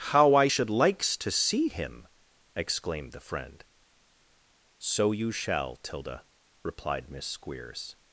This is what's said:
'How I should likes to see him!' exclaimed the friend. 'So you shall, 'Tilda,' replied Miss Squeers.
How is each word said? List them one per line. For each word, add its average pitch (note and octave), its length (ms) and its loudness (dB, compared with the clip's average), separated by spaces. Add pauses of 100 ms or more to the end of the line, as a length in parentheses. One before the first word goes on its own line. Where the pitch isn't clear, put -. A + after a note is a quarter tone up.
'How D3 280 8
I C#3 140 8
should B2+ 260 0
likes D3+ 460 2
to - 140 -4
see D4 380 0
him!' A#1+ 380 -8 (480)
exclaimed D#2 560 -4
the - 100 -14
friend. C2 420 -10 (1160)
'So - 320 2
you A2 200 -2
shall, C#2 520 -4
'Tilda,' C2 400 -10 (400)
replied C#2 460 -6
Miss C#2 180 -10
Squeers. - 680 -12 (180)